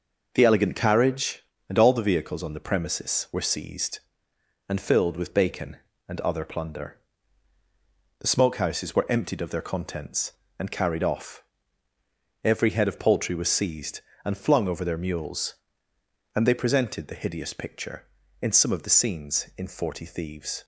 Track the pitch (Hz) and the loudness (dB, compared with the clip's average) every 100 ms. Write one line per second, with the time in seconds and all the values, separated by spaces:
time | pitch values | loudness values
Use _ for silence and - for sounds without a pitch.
0 | _ _ _ - 117 107 95 - 110 107 | _ _ _ 4 6 6 2 2 4 6
1 | 131 131 - - _ _ _ 98 117 123 | 4 0 -6 -8 _ _ _ 6 6 6
2 | 104 85 - 82 82 76 - 95 82 - | 2 2 0 -6 -6 -8 -2 -2 -2 -6
3 | - - - 90 - 85 82 82 - - | -4 -6 -4 -4 -4 -6 -6 -8 -8 -8
4 | _ _ _ _ _ _ - 98 - 123 | _ _ _ _ _ _ -4 -4 4 4
5 | 87 82 87 101 92 - - - _ _ | 4 -2 0 2 2 -2 -12 -14 _ _
6 | - 87 82 80 80 82 80 73 73 _ | -10 -4 -2 -2 -6 -6 -6 -8 -10 _
7 | _ _ _ _ _ _ _ _ _ _ | _ _ _ _ _ _ _ _ _ _
8 | _ _ - - 127 - 87 - 87 - | _ _ -2 4 4 4 -2 -2 -2 -2
9 | - 117 92 87 85 82 - 90 82 76 | 2 -2 -2 -6 -4 -4 -4 -6 -4 -8
10 | 76 - - _ _ - 98 - 92 82 | -6 -8 -8 _ _ -8 -8 0 0 2
11 | 87 76 - - _ _ _ _ _ _ | 0 -2 -8 -18 _ _ _ _ _ _
12 | _ _ _ _ 113 110 113 98 101 - | _ _ _ _ 0 4 4 4 0 2
13 | 110 101 - 85 87 - 98 78 73 - | 4 4 2 -2 -2 0 -2 -4 -10 -12
14 | _ _ - 98 - 143 98 87 87 82 | _ _ -6 -2 4 4 4 -2 -2 -2
15 | 92 87 78 - - - _ _ _ _ | -2 -4 -4 -6 -8 -10 _ _ _ _
16 | _ _ _ - 117 123 120 135 123 - | _ _ _ 2 2 2 2 2 0 -6
17 | 76 82 98 82 73 - - - - - | -10 -6 -4 -4 -8 -8 -12 -10 -12 -12
18 | _ _ _ _ 117 - 127 90 - - | _ _ _ _ 0 2 2 -2 2 2
19 | 117 85 73 - - - 90 - 82 - | 2 -4 -4 -6 -6 -8 -10 -4 -6 -6
20 | 85 - 80 76 - - | -8 -6 -8 -8 -10 -10